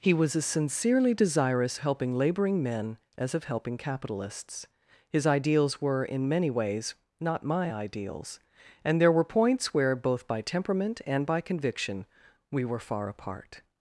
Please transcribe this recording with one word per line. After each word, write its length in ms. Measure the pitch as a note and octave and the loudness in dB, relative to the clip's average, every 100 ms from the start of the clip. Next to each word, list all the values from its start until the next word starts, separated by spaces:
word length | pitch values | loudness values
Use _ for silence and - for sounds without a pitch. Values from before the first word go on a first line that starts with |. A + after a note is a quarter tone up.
He 140 | F#3+ | 4
was 200 | E3 D#3 | 4 4
as 120 | D#3+ D3+ | 0 -2
sincerely 640 | D#3+ D3+ - A#3 C4 B3+ | 0 -2 0 2 4 4
desirous 640 | A3+ G3+ D3 C3 B2+ B2 - | 4 2 4 2 2 0 -2
helping 340 | C#3+ C3+ B2+ | -4 -2 -2
laboring 480 | B2 C#3+ F3 G3 G3 | 0 0 2 0 0
men 340 | B2+ A2+ A2 A2 _ - | 0 -2 -4 -8 _ -6
as 160 | B2+ | -4
of 100 | - | -4
helping 320 | - A#2 - A#2+ | -4 -6 -4 -6
capitalists. 880 | D3 C3+ - G2+ G2 - - - - _ _ _ _ | -6 -6 -6 -6 -6 -12 -14 -16 -16 _ _ _ _
His 160 | D#3 D3 | 0 2
ideals 560 | C#3+ C#3+ D3+ C#3+ - | 2 4 4 2 0
were 200 | C#3+ C3+ | -2 0
in 280 | C3 C3+ C3+ | -2 -2 0
many 200 | E3 E3 | 0 0
ways 440 | A#2+ G#2 G#2+ - - _ _ | 0 -2 -4 -6 -14 _ _
not 240 | E3 E3 | -4 -4
my 280 | C#3+ E3+ F3 | -2 -2 -2
ideals, 680 | A2 G#2 G#2 G2 D#2+ - - _ _ - _ - | -4 -8 -8 -8 -10 -12 -16 _ _ -20 _ 0
and 140 | E3 | 6
there 120 | E3+ | 6
were 120 | E3 | 6
points 500 | D#3+ A3+ A#3 B3+ - | 4 4 4 2 0
where 200 | D3+ C3+ | 2 2
both 320 | B2+ C3 B2 - | 2 0 -2 -2
by 140 | A2+ | -4
temperament 600 | A2 F3+ F#3+ F#3+ G3+ A#3 - | -2 -4 0 0 -2 -4 -2
and 200 | C#3 C#3+ | -2 0
by 160 | E3 | -2
conviction 640 | - F3 C3+ - - G2 G2 _ - _ _ | -2 -2 -2 -2 -6 -6 -10 _ -20 _ _
we 140 | C#3 | -4
were 160 | B2 A#2 | -2 -4
far 300 | - G#2+ G2+ | -4 -4 -4
apart. 500 | - - F#2+ - - _ _ | -8 -10 -10 -14 -20 _ _